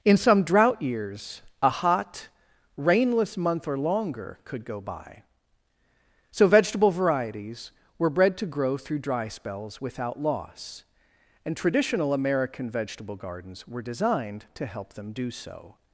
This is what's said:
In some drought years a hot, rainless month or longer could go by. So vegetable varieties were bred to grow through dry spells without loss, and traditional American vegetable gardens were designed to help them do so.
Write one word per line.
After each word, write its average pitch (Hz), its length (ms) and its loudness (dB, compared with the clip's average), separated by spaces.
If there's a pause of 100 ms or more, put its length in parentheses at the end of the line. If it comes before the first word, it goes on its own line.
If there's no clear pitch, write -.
In 202 140 8
some 202 260 6
drought 214 380 4
years 107 600 -6 (180)
a 135 80 6
hot, 180 600 0 (460)
rainless 220 640 2
month 170 300 -2
or 143 100 -2
longer 156 680 -4
could 117 200 -10
go 104 160 -8
by. 98 400 -12 (1080)
So 208 160 6
vegetable 208 440 6
varieties 120 840 -2 (260)
were 165 100 2
bred 185 300 4
to 214 80 -4
grow 135 320 -2
through 147 220 -6
dry 123 280 -4
spells 104 540 -10
without 123 400 -6
loss, - 640 -6 (600)
and 160 100 -4
traditional 175 600 0
American 135 560 -2
vegetable 107 460 -6
gardens 90 520 -12
were 120 140 -8
designed 120 720 -4
to 147 120 -8
help 101 280 -12
them 104 180 -12
do 123 180 -6
so. 95 460 -16 (180)